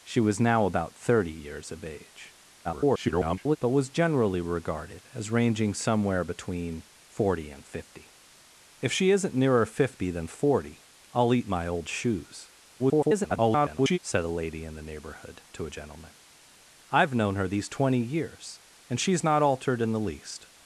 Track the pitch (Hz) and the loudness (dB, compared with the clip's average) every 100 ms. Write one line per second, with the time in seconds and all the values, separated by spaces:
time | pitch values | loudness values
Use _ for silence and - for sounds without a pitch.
0 | - 127 107 101 117 117 98 90 82 - | 0 4 4 4 4 4 4 2 -4 -6
1 | - 120 82 80 73 73 - 82 82 76 | 2 2 2 -8 -12 -12 -12 -12 -12 -12
2 | - - - - - - 85 80 143 117 | -16 -20 -20 -20 -20 -12 -8 0 2 2
3 | - 82 82 92 139 151 120 139 131 - | 0 0 0 -2 -2 0 2 0 0 0
4 | 170 143 107 90 85 85 82 78 78 - | 2 2 2 0 -2 -4 -4 -8 -8 -16
5 | - 120 107 117 117 107 107 101 - 110 | -14 -10 -2 2 2 2 0 0 0 2
6 | 101 92 85 85 - 90 85 80 - - | 2 0 -2 -6 -6 -6 -6 -10 -14 -20
7 | - - 101 85 76 71 - 82 - - | -18 -2 0 0 -4 -16 -12 -14 -12 -20
8 | - - - - - - - - 131 - | -20 -20 -20 -20 -20 -20 -20 -6 -4 2
9 | 190 196 180 127 135 123 107 - 135 - | 4 4 2 2 4 6 4 2 0 0
10 | 92 85 82 - 143 120 73 80 - - | -4 -4 -8 0 2 2 -2 -16 -20 -20
11 | - 120 120 123 101 90 87 87 80 - | -4 0 4 2 0 -2 -2 -4 -6 -4
12 | 120 95 - - - - - - 131 151 | -2 -2 -6 -18 -20 -20 -20 -2 2 4
13 | 147 214 185 - 113 143 147 - 135 180 | 4 2 0 2 4 4 2 2 2 2
14 | - 98 85 85 80 80 80 78 78 76 | 0 -2 0 -4 -4 -6 -10 -10 -10 -12
15 | 76 78 82 - - - 80 78 73 76 | -12 -14 -16 -18 -18 -10 -10 -10 -14 -16
16 | 82 - - - - - - - - 139 | -18 -20 -20 -20 -20 -20 -20 -20 0 2
17 | 175 120 104 98 95 101 - - 135 127 | 4 4 2 0 0 -2 -4 -2 0 2
18 | 117 160 131 - - - - - - 123 | -2 -4 -6 -10 -18 -18 -20 -20 -8 -4
19 | - 175 160 151 147 131 - 123 113 110 | 0 2 2 4 4 2 -2 0 0 0
20 | 104 73 - - - - | -2 -6 -12 -18 -18 -20